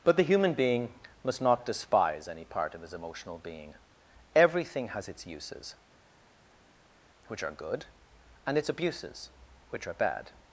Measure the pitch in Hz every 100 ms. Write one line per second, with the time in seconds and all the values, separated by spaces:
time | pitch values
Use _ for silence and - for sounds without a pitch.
0 | - 170 160 196 190 147 127 120 120 -
1 | - - 135 - 127 123 - 107 - 104
2 | 82 78 78 82 82 - 78 85 82 87
3 | 85 82 - 85 82 80 76 - - _
4 | - - - 156 170 175 156 139 117 104
5 | 95 - 90 76 - - - - _ -
6 | _ _ - _ - - - _ _ _
7 | - _ - 107 78 76 78 127 - -
8 | - - - - - 147 151 147 170 -
9 | 82 - - - - - - 120 92 82
10 | 104 57 - - -